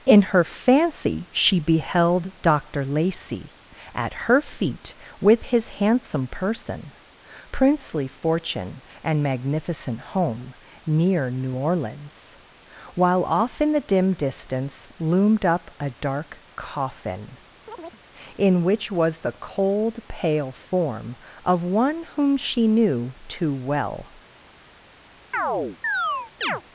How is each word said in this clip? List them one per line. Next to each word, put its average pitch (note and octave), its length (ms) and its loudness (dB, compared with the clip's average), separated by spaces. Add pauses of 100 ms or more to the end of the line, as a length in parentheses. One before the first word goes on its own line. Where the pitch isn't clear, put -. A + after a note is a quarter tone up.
In G#3 180 10
her F#3 200 4
fancy B3+ 880 2
she - 280 2
beheld E3+ 720 2 (100)
Doctor D3 420 2
Lacey C#3+ 680 -4 (400)
at A#2 200 -4
her - 280 2
feet, - 540 -4 (240)
with G#3+ 240 6
his - 260 0
handsome G3+ 560 0
person, C#3+ 680 -6 (580)
princely C4 560 2
fortune, C3 760 -4 (220)
and D3 200 0
magnificent C3+ 760 -2
home C#3 540 -4 (320)
near D#3 440 2
New C3 240 -4
Orleans, C#3+ 840 -4 (580)
while F3+ 300 4
off G#3 360 0
in D4+ 120 2
the D4+ 80 2
dim F#3+ 320 2
distance C3+ 760 -4 (100)
loomed F#3+ 460 2
up F3 260 0 (100)
a C#3+ 100 -4 (100)
dark C#3 420 -6 (140)
coffin, A2+ 840 -8 (1000)
in F#3 260 4
which G3 260 0
was E3 300 0
the - 140 -6
cold, G#3 720 -2
pale D3+ 440 -2
form B2 680 -4 (260)
of F3 200 2
one C4 400 0 (120)
whom C#4 220 2
she - 280 0
knew E3 480 2 (140)
too D3+ 260 -2
well. C3 600 -4 (2500)